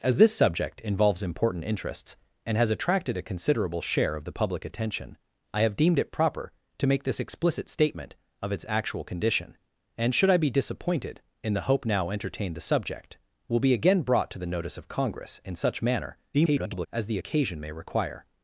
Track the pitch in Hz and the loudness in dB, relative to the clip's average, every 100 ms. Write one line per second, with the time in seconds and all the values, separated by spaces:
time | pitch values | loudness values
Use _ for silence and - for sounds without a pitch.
0 | 131 127 214 - 110 85 78 - 107 98 | 2 6 6 8 4 2 -4 -4 -4 2
1 | 104 90 92 85 113 90 82 107 69 - | 2 2 -4 0 -2 0 -4 -4 -4 -6
2 | - - _ _ - 110 117 107 - 185 | -8 -12 _ _ -4 0 2 2 0 0
3 | 147 92 - 95 - 127 92 85 - - | 0 -4 -4 -2 2 2 0 -2 -2 0
4 | 90 78 76 - 104 90 87 - 110 - | 0 -2 -6 -2 -2 -2 -6 -6 -4 -4
5 | - 101 _ _ _ 107 113 104 165 170 | -10 -16 _ _ _ 0 0 4 4 4
6 | - - 160 - - _ _ - 135 135 | 0 0 0 -2 -12 _ _ -2 0 2
7 | - - 117 - 170 135 - - 156 82 | 0 -2 -2 0 0 0 -4 0 0 0
8 | 67 - _ _ 104 98 - 110 - 95 | -12 -14 _ _ -4 -4 -2 -2 -2 -6
9 | 76 87 107 - - - _ _ _ - | -6 -2 0 0 -6 -18 _ _ _ -2
10 | 117 - 190 180 156 135 - 98 - 175 | 0 4 4 4 4 2 0 -2 -2 -2
11 | 85 - _ _ 110 98 - 135 113 101 | -4 -12 _ _ -2 0 2 2 2 0
12 | 87 104 95 - 98 82 - 143 98 - | 0 -2 -6 -4 -4 -2 0 0 0 -8
13 | - - _ _ _ 117 131 117 165 196 | -12 -20 _ _ _ 2 4 4 4 4
14 | 127 120 - 92 87 87 80 - - - | 2 2 0 -4 -4 -2 -4 -6 -6 -2
15 | 131 - - - - 92 135 - 117 120 | -2 -4 -8 -10 -6 -2 -2 0 0 0
16 | 71 - _ 143 160 147 104 92 85 117 | -4 -12 _ 2 2 2 -2 -6 -4 -4
17 | 107 101 - 151 123 80 76 80 - 113 | -2 -4 -2 -2 -2 -4 -8 -10 -4 -2
18 | 85 67 _ _ | -2 -6 _ _